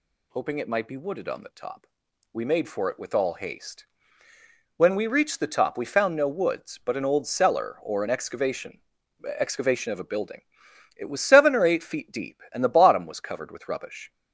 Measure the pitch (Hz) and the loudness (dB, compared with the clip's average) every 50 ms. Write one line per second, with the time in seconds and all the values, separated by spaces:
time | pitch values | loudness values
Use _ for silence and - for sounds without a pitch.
0 | _ _ _ _ _ _ _ 127 131 156 147 147 - - 117 113 110 - 135 131 | _ _ _ _ _ _ _ -8 -6 -6 -6 -6 -6 -4 -4 -4 -4 -6 -12 -10
1 | 151 196 190 123 90 78 62 - - - _ - - - - - _ _ _ _ | -8 -8 -10 -8 -6 -8 -8 -8 -10 -18 _ -14 -14 -14 -14 -14 _ _ _ _
2 | _ _ _ _ _ _ _ 113 117 131 160 175 143 - - 113 98 90 - - | _ _ _ _ _ _ _ -6 -2 0 0 0 0 -4 -4 -4 -4 -4 -4 -6
3 | 101 - - 110 95 87 82 - 98 82 57 - - - - - - _ _ _ | -10 -2 0 2 2 0 -2 -6 -10 -10 -10 -12 -14 -18 -18 -18 -20 _ _ _
4 | _ _ _ _ - - - - - _ _ _ _ _ _ _ 165 180 190 202 | _ _ _ _ -20 -20 -20 -20 -20 _ _ _ _ _ _ _ 4 4 4 2
5 | 220 226 240 294 294 302 - - 147 147 - - 107 - - 123 120 - - 202 | -2 0 0 0 0 -2 -2 -6 -6 -4 0 0 0 0 0 -6 -8 2 2 2
6 | 208 185 165 156 147 143 143 180 185 - - - _ - - - _ 120 123 135 | 2 2 0 0 -2 -2 0 0 -2 -2 -2 -4 _ -20 -20 -6 _ -4 -2 0
7 | 135 135 143 147 131 - - - 185 180 107 67 53 52 - - - - 104 101 | 0 0 0 0 0 -2 0 4 4 4 4 0 -6 -8 -10 -12 -6 -4 -2 -2
8 | 104 107 127 127 - - - 120 135 135 123 - - - - _ _ _ _ _ | 0 -2 -2 -4 -4 -10 -4 -2 -2 -2 -2 -6 -12 -16 -18 _ _ _ _ _
9 | _ _ _ _ - - - - 139 - - - 123 131 127 - - 117 104 90 | _ _ _ _ -10 -10 -4 -4 -4 -4 -4 -2 0 0 0 0 -2 -6 -6 -6
10 | 90 - 101 107 101 - - - _ _ _ _ - - - - - _ _ - | -6 -6 -4 -4 -4 -6 -10 -20 _ _ _ _ -20 -20 -20 -20 -20 _ _ -12
11 | - - 143 135 - - 269 285 285 302 269 240 180 170 170 160 - - - 151 | -10 -8 -6 -6 4 8 8 10 10 8 2 4 4 2 2 0 -2 -6 -8 -8
12 | - _ - 117 85 - - _ - - - 120 127 123 - 160 185 175 113 92 | -8 _ -10 -10 -10 -10 -14 _ -20 -12 -4 -2 -2 4 6 8 8 8 8 4
13 | 87 80 76 - - - 95 80 78 71 76 80 - - 90 - - - - - | -2 -8 -12 -14 -10 -10 -10 -10 -10 -14 -14 -18 -8 -8 -8 -6 -8 -12 -14 -18
14 | - - _ _ _ _ | -18 -20 _ _ _ _